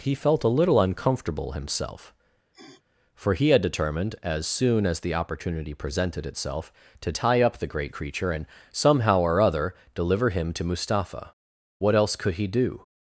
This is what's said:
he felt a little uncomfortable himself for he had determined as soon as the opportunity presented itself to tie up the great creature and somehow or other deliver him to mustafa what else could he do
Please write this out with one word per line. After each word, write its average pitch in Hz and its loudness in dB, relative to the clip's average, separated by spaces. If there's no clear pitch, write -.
he 139 -2
felt 151 2
a 117 2
little 156 4
uncomfortable 87 -2
himself - -8
for 101 0
he 139 2
had 135 6
determined 82 -2
as 78 -4
soon 117 2
as 85 0
the 85 -4
opportunity 80 -4
presented 76 -4
itself 71 -8
to 85 -4
tie 120 2
up 120 2
the - -6
great 71 -6
creature 82 -6
and 78 -6
somehow 110 4
or 85 2
other 90 2
deliver 95 0
him 82 -2
to - -6
mustafa - -4
what 104 2
else 107 2
could 95 -2
he 101 -2
do 110 -2